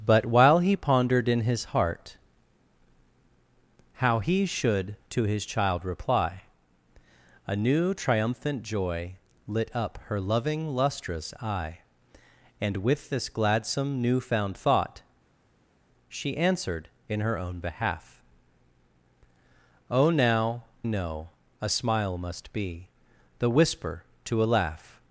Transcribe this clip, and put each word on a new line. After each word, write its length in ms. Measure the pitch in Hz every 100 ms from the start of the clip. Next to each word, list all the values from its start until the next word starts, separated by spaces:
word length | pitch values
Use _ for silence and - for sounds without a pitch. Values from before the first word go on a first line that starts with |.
But 220 | 110 110
while 340 | 113 117 135 170
he 160 | 180
pondered 540 | 196 - 131 123 123 120
in 120 | 120
his 240 | 113 120
heart 520 | - 135 85 - - - _ _ _ _ _ _ _ _ _ _ _ _ _ _ _ _ _
How 240 | - 127 113
he 280 | 95 190 190
should 500 | - 123 98 92 101 _
to 140 | -
his 200 | 104 104
child 400 | - - 98 90
reply, 580 | 92 87 - 120 87 92 - _ _ _ _ - _ _ _ - -
A 80 |
new, 400 | 101 113 151 180
triumphant 680 | 196 - 110 113 127 147 135
joy 500 | 104 107 90 85 87 92 _ _ -
lit 240 | 104 113
up 240 | 120 104 - -
Her 140 | 104
loving, 540 | 95 117 131 156 160
lustrous 600 | 127 139 - - 82 - -
eye; 360 | 110 98 80 82 _ _ _ - - _ - _
And 180 | 104 98
with 320 | 104 147 -
this 180 | 131 -
gladsome, 720 | - 107 110 107 - 139 135
new 200 | 120 127
found 360 | - 110 101 92
thought, 460 | 147 117 - - _ _ _ _ _ _ _ _ _ _ _
She 260 | - 143 135
answered 520 | 175 185 - 82 - _ -
in 120 | 107
her 180 | 107 87
own 200 | 90 90
behalf: 600 | 87 - 113 82 - - _ _ _ _ _ _ _ _ _ _ - _ _ _ _ _ _
"Oh, 200 | 127 156
now, 540 | 160 120 113 113 120 - _
know; 440 | 117 107 85 78 82 _ _ _
a 80 | 107
smile 480 | - 117 110 101 90
must 340 | 87 85 -
be 360 | 117 95 85 90 _ _ _ _ _
The 120 | 120
whisper 540 | 123 165 - 80 82 _ _
to 180 | - 113
a 80 | 110
laugh! 480 | 113 82 76 - - _